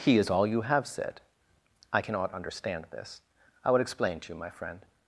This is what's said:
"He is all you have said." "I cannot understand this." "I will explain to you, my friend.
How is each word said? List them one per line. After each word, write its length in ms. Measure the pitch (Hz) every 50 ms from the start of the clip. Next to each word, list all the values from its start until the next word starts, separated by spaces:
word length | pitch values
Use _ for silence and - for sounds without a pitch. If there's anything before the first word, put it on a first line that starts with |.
| -
"He 140 | 147 127
is 140 | 107 98 -
all 160 | 92 92 101
you 140 | 107 113 117
have 260 | 110 123 147 143 127
said." 340 | - - - - - - - _ _ _ _ _ _ _ _ _ _ _ _ _ _ -
"I 80 | 107
cannot 340 | - - 107 98 92 - -
understand 520 | - 87 - - - - 104 90 82 -
this." 360 | - - 55 - - - - _ _ _ _ _ _ _ _ _
"I 60 | -
will 100 | 127 127
explain 400 | 123 - - - 120 95 87 78
to 120 | - - 85
you, 60 | 80
my 100 | 82 87
friend. 360 | - - - 82 85 95 - _ _ _ _